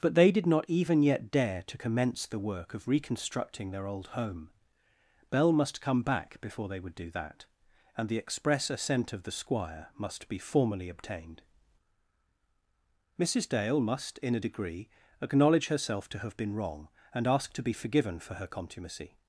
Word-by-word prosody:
But 165 - +2
they 175 +3 +11
did 215 -3 +2
not 155 -2 +5
even 170 -3 +4
yet 145 -1 +3
dare 120 -11 +2
to - - -9
commence 120 +1 0
the 110 - -6
work 100 -4 -6
of 110 0 -10
reconstructing 125 -8 -2
their 95 0 -6
old 100 -1 -7
home. 95 -10 -6 0.8
Bell 150 +6 +6
must 150 -2 +2
come 130 -3 +2
back - - -2
before 105 -3 -7
they 95 -1 -6
would 90 -2 -12
do 85 -1 -10
that, - - -8 0.5
and 115 -1 -2
the 115 - -1
express 145 +6 +1
assent 125 -5 0
of 105 -5 -8
the - - -8
squire - - -4
must - - -7
be - - -5
formally 105 -11 +1
obtained. 80 -2 -11 1.8
Missus 180 +7 +2
Dale 125 +4 +2
must, 130 +3 -2
in 125 -4 0
a - - -1
degree, 105 -3 -6 0.3
acknowledge 150 +3 +6
herself 115 -10 -1
to - - -8
have 110 -4 -8
been 105 -3 -3
wrong, 80 -8 -6 0.2
and 120 -1 -1
ask 135 +2 +2
to - - -5
be 120 - 0
forgiven 105 - 0
for 85 - -11
her - - -8
contumacy. - - -11
120 Hz, 175 wpm, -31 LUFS, 100-145 Hz, 1.8 s, they